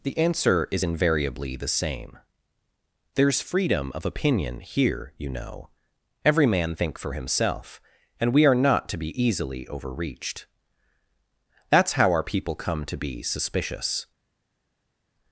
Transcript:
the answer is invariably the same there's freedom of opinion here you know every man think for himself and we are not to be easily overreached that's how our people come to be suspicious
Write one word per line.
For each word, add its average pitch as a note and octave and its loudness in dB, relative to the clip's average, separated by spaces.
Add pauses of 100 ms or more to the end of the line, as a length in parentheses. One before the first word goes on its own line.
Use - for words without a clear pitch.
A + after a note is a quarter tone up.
the - -4
answer C#3 2
is F#2 0
invariably D2+ 0
the C#2 -6
same - -4 (960)
there's C#3 4
freedom G#2+ 0
of D#2+ -6
opinion E2+ 0
here B1+ -2
you D2 -6
know G#1+ -8 (540)
every D3+ 6
man E2+ 2
think D#2+ -2
for C#2+ -6
himself C#2 -4 (400)
and A#2+ 0
we D3+ 6
are C3+ 6
not B2 2
to - -4
be D#2 -4
easily C#2 -2
overreached C2+ -8 (1200)
that's F3 4
how A2 4
our D#2+ 2
people E2+ -4
come D#2+ -2
to D#2 -6
be C2 -6
suspicious - -4 (1300)